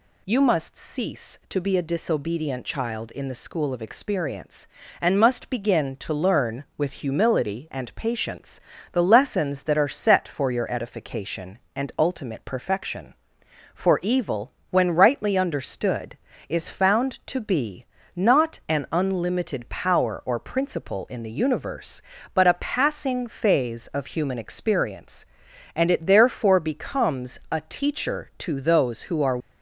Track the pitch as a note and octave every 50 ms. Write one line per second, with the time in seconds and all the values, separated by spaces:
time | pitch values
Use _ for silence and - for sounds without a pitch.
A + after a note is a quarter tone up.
0 | _ _ _ _ _ F#3 G#3+ C4+ C#4 C4 G3+ E3 - - _ - - - - -
1 | A3+ D#3 - - - - - - _ _ - F#3+ F3 G3 F#3+ F3+ E3 D3+ E3+ E3
2 | - - E3 D3 C#3 E3 E3+ D#3+ D#3 D3 B2+ B2 - - - D3 B2+ A#2 A2+ A2
3 | A2+ A2+ - - C#3 C3+ B2+ - - - - E3+ D3+ C#3 C3 A#2 A2+ A2 - -
4 | - - G3+ F#3 E3+ C#3 G#2+ F#2 D2 - - - - _ _ - - - - -
5 | - F3 F#3+ G3+ G#3+ A#3+ B3+ - - _ C4 A3 G3 G#3+ F#3 D#3+ C#3+ C3+ C3 -
6 | - - D#3 D3 D#3+ F#3+ F#3 D3+ B2+ A2+ A2 B2+ D3 _ _ - D3 C#3 - -
7 | - C#3 C3+ D3+ G#3+ A#3 A3 D3+ A#2+ G#2+ G2+ A#2+ D#3 D#3+ - C3+ B2+ A2+ - -
8 | - A3+ A#3+ A3 - - - - - - - - _ - - - - - - F3
9 | F3 F3+ G#3+ B3+ C#4 - - F#3+ D3+ C#3 C#3+ C3+ - - D3 D3+ D3 C#3+ - -
10 | - - F3+ - - - - - C#3 C3 B2 A#2+ A#2 - A#2 A#2+ A#2 - - A2+
11 | - - - A#2 G2 - - - F#2 F2+ G2 - _ _ _ C#3 C#3 C3+ - -
12 | D#3 F3 F3+ - D3 A#2 A2 - _ - - B2 - - F#3+ G3 - - - F#2+
13 | D#2 F2+ - _ _ _ _ _ _ _ - - - - _ - - F3+ D#3 -
14 | - G#3 B3 C4+ G#3 - A2+ G2+ G#2+ - _ _ _ _ - F#3 F#3 F3+ E3 D#3+
15 | F#3 A#3 C#4+ - - G#3 G3 F#3 F#3 F3 D#3 C#3 - - - - - G3 C#3+ G2+
16 | D#2+ - - _ _ _ - - - _ D#3+ E3+ - - - - F#3+ F#3+ G3+ A3+
17 | B3+ C4+ - - _ - - C4+ G#3+ - G3 D3+ A#2+ G#2+ F#2 A2 - _ _ _
18 | _ _ _ F3 F#3 A3+ B3+ D4 D#4+ - - - _ - D#3+ D3 C3+ - - E3+
19 | F#3+ F#3+ F#3+ F3+ E3+ F3+ F3+ F3+ E3+ - - B2 A#2+ - - - - F#3 F3+ D#3+
20 | C3 A2+ G2+ - _ B2 A#2+ A#2 _ - - C4 C#4 - - D3 - - G#2+ F#2+
21 | - - A#2+ A#2+ A2+ A2 A2 C3 A3+ C#4 B3+ D3+ A#2 G2 D#2+ - - - - -
22 | - - - - - - - F#3+ F#3 F3+ F3 - - - - B3 C4+ D4+ C#4+ -
23 | - C4+ B3+ B3 B3 A3+ - - - G#3 F3+ C#3+ B2+ A#2+ A#2 A#2 - - - C#3+
24 | C3+ - - E3 D3+ C#3 B2+ A#2+ G#2+ - - - - A3 G#3 F3+ C3+ A2 F#2+ F2
25 | - - - - - _ _ _ - - - - - - _ - E3+ E3+ F3+ -
26 | E3 D#3+ G3 G#3 A#3 B3+ - - - G3 F#3+ F3+ D#3 D#3+ D3+ - - - - C4+
27 | A#3+ E3+ C#3 B2+ B2 B2 - - - - D#3+ D#3 - _ - - C4+ D4 C#4+ -
28 | - - G2+ F#2 - - _ - - - D3 C#3 C3 D#3 E3+ D#3+ C3+ A#2+ A2+ -
29 | - - F3 D#3 C#3+ C3+ B2+ B2 - _ _ _